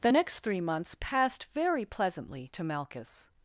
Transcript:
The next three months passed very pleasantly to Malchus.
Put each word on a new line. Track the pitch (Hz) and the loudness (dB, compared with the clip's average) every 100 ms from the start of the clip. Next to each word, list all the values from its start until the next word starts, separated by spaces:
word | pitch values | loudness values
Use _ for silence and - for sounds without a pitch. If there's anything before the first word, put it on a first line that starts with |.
The | 233 | 8
next | 277 359 - | 6 4 -4
three | 220 190 | -2 0
months | 170 160 170 - | 0 -2 -4 -8
passed | - 269 262 - - | -2 2 2 0 -6
very | 294 349 311 | 0 2 2
pleasantly | 208 - 190 160 - 135 127 | -2 0 0 0 -10 -10 -10
to | - | -6
Malchus. | 160 147 139 127 110 - - _ | -4 -4 -6 -10 -12 -16 -20 _